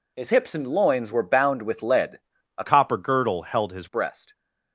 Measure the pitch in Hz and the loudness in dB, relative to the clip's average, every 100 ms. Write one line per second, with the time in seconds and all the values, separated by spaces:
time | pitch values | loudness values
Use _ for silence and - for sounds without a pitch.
0 | _ - 123 240 - 160 127 165 185 127 | _ -12 0 0 0 -8 -4 0 2 0
1 | 110 117 92 131 139 131 107 110 113 127 | -2 -4 2 4 4 0 -4 -4 2 2
2 | 82 - _ _ _ - - 143 135 110 | 0 -8 _ _ _ -12 4 4 4 -2
3 | 90 131 117 87 82 117 104 92 85 117 | -2 0 0 -4 -4 -4 -4 -8 -8 -4
4 | 85 - - _ _ _ _ | -4 -6 -20 _ _ _ _